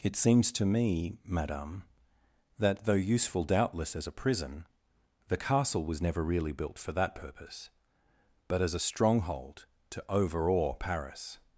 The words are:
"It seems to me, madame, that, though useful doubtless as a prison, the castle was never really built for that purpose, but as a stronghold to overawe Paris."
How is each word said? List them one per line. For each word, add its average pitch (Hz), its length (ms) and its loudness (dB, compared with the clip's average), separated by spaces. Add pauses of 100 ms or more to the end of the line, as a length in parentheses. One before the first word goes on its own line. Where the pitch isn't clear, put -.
"It 98 140 -2
seems 117 380 6
to 107 120 0
me, 95 580 0
madame, 76 600 -6 (720)
that, 104 300 0
though 110 80 4
useful 98 500 2
doubtless 85 540 0
as 78 100 -8
a - 60 -10
prison, 82 540 -4 (600)
the 135 100 0
castle 135 480 0
was 80 160 -2
never 82 220 0
really 80 300 0
built 73 260 -8
for - 140 -8
that 90 220 0
purpose, - 560 -16 (760)
but 90 140 2
as 87 140 2
a 87 40 -2
stronghold 85 840 0 (260)
to - 180 -12
overawe 85 680 2
Paris." - 640 -8 (180)